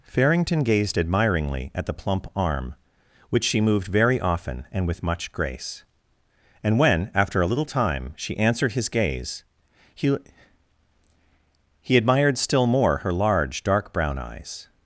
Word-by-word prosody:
Farrington 160 +4 +2
gazed 105 -5 +1
admiringly 80 - 0
at - - -4
the - - -4
plump 95 -1 -4
arm 75 -10 -3 0.5
which - - +1
she 110 - +2
moved 105 -3 +2
very 115 +6 +3
often 85 -8 -3
and 95 -2 -2
with 85 +1 -5
much 85 0 -4
grace; 65 -1 -6 0.8
and 110 +1 +2
when, 85 +6 +4
after 100 -1 +2
a 85 - +3
little 150 - -1
time, 80 - -2
she - - -6
answered 115 +3 +2
his 120 +1 -2
gaze 75 - -2 0.5
he 140 -1 0 1.7
he 130 - +5
admired 130 +3 +4
still 125 0 +3
more 125 +1 +3
her 95 - -3
large 95 -8 0
dark 100 +1 0
brown 75 -6 -1
eyes. 65 -1 -11
100 Hz, 145 wpm, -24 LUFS, 85-120 Hz, 1.7 s, he